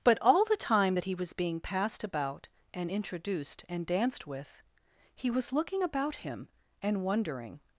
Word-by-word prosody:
But 240 -2 +8
all 405 +4 +8
the 435 -1 +3
time 200 - +4
that 180 -1 +1
he 190 0 -1
was 180 -1 -4
being 170 -2 -2
passed 200 +4 -1
about 145 -8 -3 0.2
and 175 -1 -4
introduced 185 -4 -4
and 175 -1 -4
danced 200 +7 0
with, 140 0 -10 0.5
he 250 - -1
was 255 +1 0
looking 335 +7 +1
about 295 -4 0
him - - -8 0.3
and 200 -2 0
wondering. 150 - -2
190 Hz, 170 wpm, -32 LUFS, 170-240 Hz, 0.5 s, But